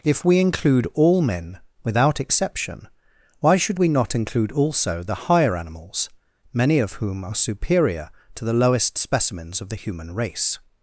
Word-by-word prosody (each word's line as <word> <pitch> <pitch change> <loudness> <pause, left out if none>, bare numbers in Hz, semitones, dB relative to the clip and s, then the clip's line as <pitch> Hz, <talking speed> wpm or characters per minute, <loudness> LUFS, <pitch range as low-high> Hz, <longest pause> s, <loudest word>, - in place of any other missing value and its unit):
If 150 0 0
we 180 +1 +6
include 150 -9 +2
all 170 +4 +5
men 90 - -3 0.2
without 125 +6 +2
exception, - - -1 0.5
why 185 - +5
should 190 +1 -1
we 180 -2 +3
not 130 -7 +1
include 110 -1 -1
also 140 - 0
the - - -7
higher 160 - +4
animals, 80 +2 -6 0.4
many 135 +6 +3
of 105 -7 -2
whom 95 -3 -6
are 105 +3 -9
superior 105 - 0 0.2
to - - -10
the 115 - -2
lowest 125 -1 +3
specimens 85 +2 -2
of 95 - -12
the 110 - -7
human 85 -4 -10
race. 115 -6 -2
120 Hz, 160 wpm, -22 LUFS, 95-150 Hz, 0.5 s, we